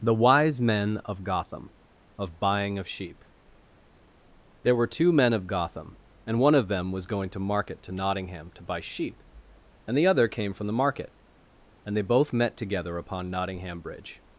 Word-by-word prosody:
The 115 0 +4
Wise 130 +5 +6
Men 105 -3 +1
of 100 -2 -8
Gotham - - -4 0.5
OF 90 -4 -8
BUYING 100 0 +1
OF 95 - -8
SHEEP - - -9 1.4
There 125 - +5
were 120 0 +2
two 165 +10 +3
men 130 -6 +6
of 110 -5 0
Gotham, 90 -3 -5 0.3
and 115 +2 0
one 145 +3 +7
of 125 -9 +4
them 95 -1 -2
was 95 -1 -6
going 95 -2 -4
to 95 - -8
market 105 +1 -2
to 90 - -13
Nottingham 95 -3 -4
to - - -18
buy - - -5
sheep, - - -7 0.6
and 125 +5 -1
the 170 +5 +6
other 120 - +5
came 100 -4 -4
from 105 +1 -7
the 105 - -2
market, 135 +3 0 0.7
and 105 +1 -3
they - - +3
both 125 +9 +3
met 120 -1 +1
together 90 -5 -4
upon 90 +1 -7
Nottingham 90 -1 -6
bridge. - - -13
100 Hz, 180 wpm, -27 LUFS, 95-120 Hz, 1.4 s, one